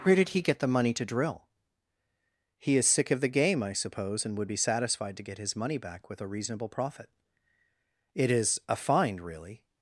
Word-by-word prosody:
Where 190 Hz, 0 st, +7 dB
did 190 Hz, -1 st, +4 dB
he 185 Hz, -, 0 dB
get 160 Hz, -4 st, +1 dB
the 140 Hz, -, 0 dB
money 125 Hz, -2 st, +3 dB
to -, -, -2 dB
drill? -, -, -3 dB, 1.1 s
He 140 Hz, -, +1 dB
is 125 Hz, -3 st, +5 dB
sick 150 Hz, -, +5 dB
of 140 Hz, -, +2 dB
the 135 Hz, -, +3 dB
game, 145 Hz, +9 st, +3 dB
I 100 Hz, 0 st, -5 dB
suppose, 100 Hz, +2 st, -3 dB
and 110 Hz, -2 st, -5 dB
would 105 Hz, -1 st, -4 dB
be 105 Hz, -, -6 dB
satisfied 110 Hz, -3 st, 0 dB
to 105 Hz, -, -11 dB
get 100 Hz, 0 st, -12 dB
his 105 Hz, 0 st, -4 dB
money 140 Hz, +7 st, -3 dB
back 85 Hz, -4 st, -14 dB
with -, -, -13 dB
a 100 Hz, -, -7 dB
reasonable 105 Hz, +2 st, -6 dB
profit. 135 Hz, +7 st, -7 dB, 1.0 s
It 130 Hz, -2 st, +1 dB
is 115 Hz, -4 st, +3 dB
a -, -, 0 dB
find, 95 Hz, -, +1 dB
really." 85 Hz, +5 st, -14 dB
110 Hz, 210 wpm, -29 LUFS, 100-135 Hz, 1.1 s, Where